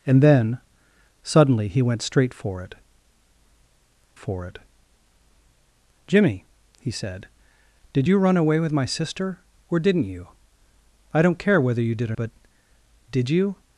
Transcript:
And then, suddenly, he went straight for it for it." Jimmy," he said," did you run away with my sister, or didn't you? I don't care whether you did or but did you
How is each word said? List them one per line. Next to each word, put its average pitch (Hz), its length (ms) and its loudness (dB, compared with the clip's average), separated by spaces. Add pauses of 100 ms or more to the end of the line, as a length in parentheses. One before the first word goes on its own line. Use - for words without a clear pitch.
And 131 160 6
then, 127 360 4 (640)
suddenly, 131 460 4
he 131 140 0
went 120 200 -2
straight 131 320 -2
for 92 280 -10
it 92 140 -16 (1400)
for 90 280 -10
it." 92 140 -16 (1500)
Jimmy," 170 380 2 (320)
he 120 140 -8
said," 95 360 -12 (680)
did 139 160 0
you 190 100 2
run 185 200 2
away 156 220 2
with 160 140 -2
my 139 120 0
sister, 175 540 -8 (320)
or 170 80 0
didn't 165 300 0
you? 90 180 -14 (840)
I 151 80 2
don't 170 180 0
care 202 220 2
whether 123 200 0
you 117 140 -2
did 113 160 -6
or 110 60 -6
but 113 160 -8 (800)
did 123 180 -2
you 190 260 0 (240)